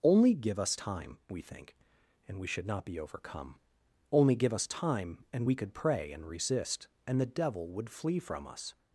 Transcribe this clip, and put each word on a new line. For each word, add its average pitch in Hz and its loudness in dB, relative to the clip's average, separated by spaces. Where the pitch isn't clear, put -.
Only 220 10
give 110 0
us 95 0
time, - -6
we 92 -6
think, - -16
and 98 -8
we 92 -8
should - -6
not 101 -4
be 85 -8
overcome. 71 -10
Only 143 8
give 117 2
us 104 -2
time, 98 -4
and 117 -2
we 131 2
could 101 -8
pray 87 -2
and 78 -12
resist, 87 -4
and 131 2
the 131 2
devil 123 -4
would 104 -6
flee 170 -4
from 71 -8
us! - -14